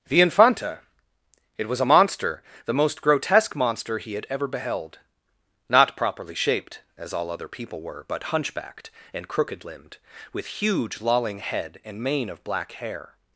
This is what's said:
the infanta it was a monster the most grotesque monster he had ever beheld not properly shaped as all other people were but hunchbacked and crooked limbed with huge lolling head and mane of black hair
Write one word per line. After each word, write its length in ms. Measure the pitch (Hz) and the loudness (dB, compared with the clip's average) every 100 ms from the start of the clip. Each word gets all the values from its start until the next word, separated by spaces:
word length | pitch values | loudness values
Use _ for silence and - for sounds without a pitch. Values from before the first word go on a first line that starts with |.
| _ | _
the 140 | 160 | 4
infanta 580 | 180 - 233 240 98 80 _ _ _ _ _ _ _ - | 6 8 6 6 -6 -8 _ _ _ _ _ _ _ -8
it 100 | 107 | -4
was 120 | 120 | 0
a 60 | |
monster 600 | 127 160 180 - 90 78 - - | 6 8 6 2 -4 -4 -14 -12
the 80 | - | -2
most 280 | 131 151 - | 0 0 2
grotesque 540 | 147 143 - 202 - | 2 2 4 4 4
monster 440 | 147 123 113 - 110 | -2 -2 -2 -6 -6
he 140 | 113 | -4
had 140 | 104 - | -8 -6
ever 180 | 135 139 | -6 -4
beheld 520 | 127 127 101 80 - _ _ _ _ _ _ _ | -6 -4 -4 -6 -16 _ _ _ _ _ _ _
not 280 | 127 135 - | 6 6 2
properly 380 | 113 - 87 | -4 -4 -12
shaped 480 | 85 - 117 - - _ - | -4 0 0 -4 -20 _ -16
as 160 | 85 | -8
all 160 | 87 85 | -6 -4
other 200 | 85 78 | -8 -10
people 320 | - 120 85 | -12 -10 -10
were 240 | 82 73 - | -10 -12 -8
but 180 | 85 | -6
hunchbacked 680 | - 160 147 - - - - - - | -2 -2 -2 -8 -12 -18 -20 -20 -10
and 140 | 90 90 | -10 -4
crooked 380 | - 139 90 | -2 -2 -4
limbed 320 | 85 76 76 - _ - - | -12 -14 -16 -20 _ -20 -10
with 160 | 104 - | -10 -8
huge 540 | - 214 180 110 - | -4 0 0 -2 -2
lolling 380 | 113 123 117 101 | 0 2 0 -6
head 420 | - 107 80 82 | -6 -6 -6 -12
and 200 | 107 104 | -14 -8
mane 260 | 127 147 110 | -4 -2 -4
of 140 | 85 | -8
black 280 | - 95 87 | -6 -6 -6
hair 440 | - 117 87 - _ _ | -10 -10 -10 -12 _ _